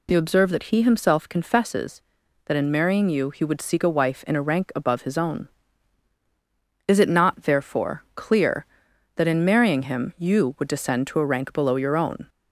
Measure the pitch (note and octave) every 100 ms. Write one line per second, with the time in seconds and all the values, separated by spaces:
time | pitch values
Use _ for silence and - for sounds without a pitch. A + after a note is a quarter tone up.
0 | - F3+ D#3+ F#3+ F#3+ D#3+ - A3 A#3 A#3
1 | - D#3 - F3 - A#3 A3+ G2 - -
2 | _ _ _ _ - D3 C#3+ D3+ F3 G3
3 | G3+ C#3+ C3+ - D#3 D3+ - E3 F3 D3+
4 | C3 C3 - D3+ C#3+ E3+ F#3+ - B2+ B2
5 | - D3 E3 D3 - _ _ _ _ _
6 | _ _ _ _ _ _ _ _ - G3+
7 | G3+ E3+ F#3 - - C#3+ - A2+ F2 D#3
8 | _ - - A3 D3+ - - _ _ _
9 | _ - E3 E3 F3 A3 A#3 C3+ C3+ B2+
10 | C3 - F3 G#3 C3+ - C#3+ C#3+ - B2
11 | C3+ D#3+ C#3+ C3 C3 - C#3 C3 C3+ D#3
12 | D#3+ - - _ _